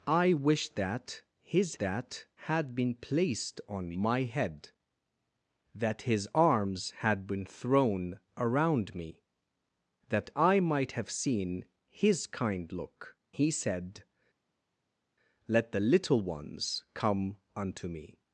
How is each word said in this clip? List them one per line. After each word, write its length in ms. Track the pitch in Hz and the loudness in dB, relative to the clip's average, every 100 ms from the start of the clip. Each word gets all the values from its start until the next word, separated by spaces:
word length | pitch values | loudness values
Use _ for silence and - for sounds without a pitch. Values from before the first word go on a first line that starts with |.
| - | 2
I 260 | 160 180 | 4 6
wish 360 | 160 143 151 - | 4 4 2 0
that 520 | - 95 120 - - _ _ | -4 -2 -4 -6 -16 _ _
His 340 | _ 170 185 | _ 0 0
that 520 | - 98 101 - - - _ | -2 -4 -4 -6 -14 -16 _
had 300 | - 160 139 | -4 -2 -2
been 200 | 123 123 | 0 0
placed 640 | 120 - 143 185 107 - - - | -2 -2 0 0 -2 -6 -12 -8
on 280 | 101 90 87 | -6 -6 0
my 260 | 107 123 | 0 0
head, 480 | 127 139 101 76 - _ _ _ _ _ _ _ _ _ _ | -2 -2 -4 -4 -20 _ _ _ _ _ _ _ _ _ _
That 280 | 104 110 110 | -4 -4 -2
His 260 | 127 107 98 | 0 0 2
arms 580 | 156 165 117 98 95 - - | 4 4 4 0 -2 -8 -2
had 280 | 113 101 | 0 0
been 200 | 95 98 | -2 -4
thrown 720 | 95 - 123 139 127 95 90 90 _ | -6 -8 2 4 4 0 -2 -8 _
around 580 | - 120 131 165 143 98 | -4 0 2 2 2 0
me; 280 | 90 82 - _ _ _ _ _ _ _ _ _ | -6 -10 -12 _ _ _ _ _ _ _ _ _
That 200 | 107 - | -2 -2
I 240 | 139 170 196 | 2 4 4
might 320 | 175 147 135 | 2 0 0
have 160 | - 107 | -4 -6
seen 540 | - 143 110 92 90 - _ _ | -4 -2 0 -2 -4 -8 _ _
His 400 | - 208 175 - | 0 2 2 -4
kind 420 | - 113 92 82 | -4 -2 -2 -4
look, 460 | 90 73 _ - _ _ | -8 -8 _ -20 _ _
He 180 | - 151 | -2 0
said, 540 | 156 113 90 90 - - _ _ _ _ _ _ _ _ _ _ _ _ _ - | 0 -2 -4 -6 -14 -20 _ _ _ _ _ _ _ _ _ _ _ _ _ 0
"Let 260 | 113 113 | 2 2
the 80 | 101 | 0
little 420 | 107 185 - 123 | 4 4 4 2
ones 640 | 92 76 76 85 - - _ | 2 -6 -8 -8 -6 -6 _
come 420 | - 110 101 98 101 _ | -2 0 2 0 -6 _
unto 320 | - 98 87 90 | -6 -6 -6 -8
Me." 300 | 80 85 _ _ | -8 -12 _ _